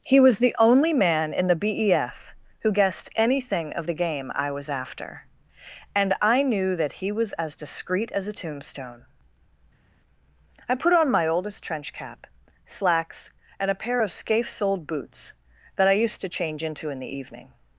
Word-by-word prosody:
He 270 +1 +6
was 260 -5 +7
the 250 0 +3
only 255 +8 +6
man 160 - +2
in 185 - -1
the 180 -1 +4
B 210 +4 -1
E - - +6
F - - -3 0.3
who 220 - +2
guessed 195 -3 +2
anything 230 - 0
of 170 - -6
the 170 0 -4
game 150 -6 -3
I 145 0 -2
was 140 +1 -4
after, 130 -2 -8 0.7
and 200 -1 +2
I 230 +5 +4
knew 190 -8 0
that 155 -3 -2
he 195 +2 -5
was 225 0 -1
as 160 -3 -3
discreet 185 +8 0
as 200 +1 -3
a - - -4
tombstone. 135 -8 -4 1.6
I 250 - +3
put 340 +7 +2
on 325 -4 +5
my 165 -10 +2
oldest 180 +6 -1
trench 155 -4 -5
cap, - - -12 0.4
slacks, 165 -4 -1 0.3
and 195 0 0
a 195 - -5
pair 245 0 0
of 215 -4 0
scaife 225 +5 +1
soled 195 -6 0
boots, 155 -4 -1 0.4
that 190 - +4
I 195 +3 +4
used 225 -3 +1
to 190 - -4
change 160 -3 -3
into 155 -1 -5
in 135 - -7
the 135 +1 -8
evening. 135 -2 -13
190 Hz, 180 wpm, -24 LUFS, 155-220 Hz, 1.6 s, was